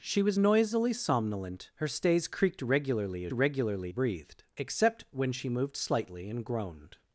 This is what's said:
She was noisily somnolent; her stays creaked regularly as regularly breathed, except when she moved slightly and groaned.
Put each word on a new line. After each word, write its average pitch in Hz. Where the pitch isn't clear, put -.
She -
was 196
noisily 220
somnolent; 104
her 151
stays 170
creaked -
regularly 113
as 87
regularly 113
breathed, 95
except -
when 131
she 131
moved 127
slightly 98
and 117
groaned. 92